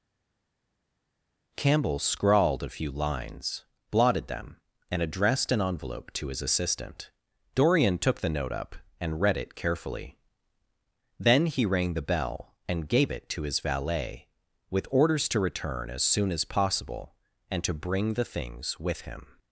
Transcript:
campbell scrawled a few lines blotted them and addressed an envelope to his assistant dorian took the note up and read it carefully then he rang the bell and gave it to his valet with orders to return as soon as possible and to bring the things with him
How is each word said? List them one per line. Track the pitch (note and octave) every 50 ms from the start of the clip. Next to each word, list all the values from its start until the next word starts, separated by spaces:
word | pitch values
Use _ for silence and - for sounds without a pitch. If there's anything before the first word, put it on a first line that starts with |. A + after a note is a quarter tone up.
| _ _ _ _ _ _ _ _ _ _ _ _ _ _ _ _ _ _ _ _ _ _ _ _ _ _ _ _ _ _ _
campbell | - - C#3 D3 D3+ C3 F2 C#2+ C#2+
scrawled | - - - - - G2+ G#2 G#2 F#2 D#2 C#2 B1+ D2
a | C#2
few | - - D#2+ D2
lines | C2+ C#2+ D2 D2+ D2 B1+ A1+ G#1+ G#1+ C#2+ - - - - _ _ _ _ _ _
blotted | - G#2+ A#2+ B2 G#2 E2 C2+
them | - A#1 A1+ A1 - - _ _ _ _ _ _ _
and | F#2 E2+
addressed | E2+ D#2+ D#2+ F#2 G2 G#2+ C3 - - -
an | C3 A2
envelope | G2 F#2 F2+ D#2+ D#2 B1+ A#1 - - - _
to | - -
his | C#2 C2+ B1+
assistant | C#2 C2+ - - F2+ E2+ - - - G#1 - - - - _ _ _ _ _ _ _ _ _
dorian | B2+ C#3 E3 F3+ F3 B2+ G2+ F2+ E2+
took | - - - -
the | - F2
note | D#2 D2 C2+ B1+ A#1
up | G#1+ G#1 - - - - _ _ _
and | F2 D#2+ D#2+ D#2+
read | F#2+ G2+ F#2+
it | C2+ B1 - -
carefully | - - E2+ E2+ - - C2+ A#1+ G#1+ G#1 G#1+ - _ _ _ _ _ _ _ _ _ _ _ _ _ _ _ _ _ _ _ _ -
then | G2 A#2 A#2+ C#3+ E3+
he | E3 - - A#2
rang | F#2+ F#2+ F2+ F2+ F2+ E2
the | D#2+
bell | D2 - F2+ D#2+ C2+ A#1+ A1+ - - _ _ _ _
and | - F2+ E2+ D#2 D2
gave | A#2 B2+ D3 D#2
it | C2 A#1 _ _
to | - - D2+
his | D2 C#2+ -
valet | - D#2+ C#2 C#2 C#2 D#2+ E2+ D#2 B1+ G#1 G#1+ - - _ _ _ _ _ _ _ _ _
with | F#2 F#2+ - -
orders | - C3+ D3+ E3 D#3+ D3 - -
to | - A2
return | F#2+ F2+ - - - D2+ C2 B1 A#1 A#1
as | B1 B1+ -
soon | - - G#2+ G2+ G2
as | F2 D#2 -
possible | - - G2+ G2 F#2+ - - - C#2+ A#1+ G#1+ G1+ - _ _ _ _ _ _ _ _
and | G2 F2+ -
to | - E2
bring | D2+ - F2+ F#2+ F#2+ G#2 A2 G#2+
the | A#2+ A#2+
things | - - - C2 A#1+ A1+ A#1 B1 - - -
with | D#2+ F2 E2+ - -
him | - A1 - - - - _ _ _